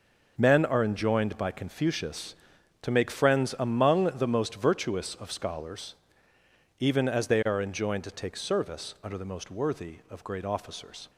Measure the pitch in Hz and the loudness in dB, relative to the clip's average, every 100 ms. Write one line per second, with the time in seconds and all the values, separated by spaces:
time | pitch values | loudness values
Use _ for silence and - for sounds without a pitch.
0 | _ _ _ - 123 143 156 123 110 101 | _ _ _ 4 6 8 6 2 2 2
1 | 110 110 107 - 95 - 92 - 160 - | 2 2 0 -2 -6 -4 -12 -2 -2 0
2 | 80 - - - _ _ _ _ - 123 | -8 -8 -12 -16 _ _ _ _ 0 2
3 | 120 - 139 135 127 - 123 117 135 170 | 2 4 4 6 2 -2 -2 4 4 4
4 | 185 135 127 117 107 98 139 185 - 95 | 2 0 0 0 0 0 0 0 -2 -4
5 | - - 104 - 92 82 78 98 - - | -6 -12 -12 -8 -6 -6 -10 -12 -14 -18
6 | _ _ _ _ _ _ _ _ 131 135 | _ _ _ _ _ _ _ _ 2 2
7 | 127 120 113 110 110 101 98 95 107 101 | 2 0 2 2 4 0 -2 -2 -2 -2
8 | 95 - 95 - - 196 131 80 - - | -6 -8 -8 -8 -2 -2 -2 -8 -12 -12
9 | 104 98 92 90 - 98 151 - 85 80 | -10 -8 -8 -8 -10 -4 -4 -4 -10 -14
10 | _ 98 - 95 98 101 - - - - | _ -14 -8 -6 -4 -6 -6 -16 -16 -18
11 | - | -18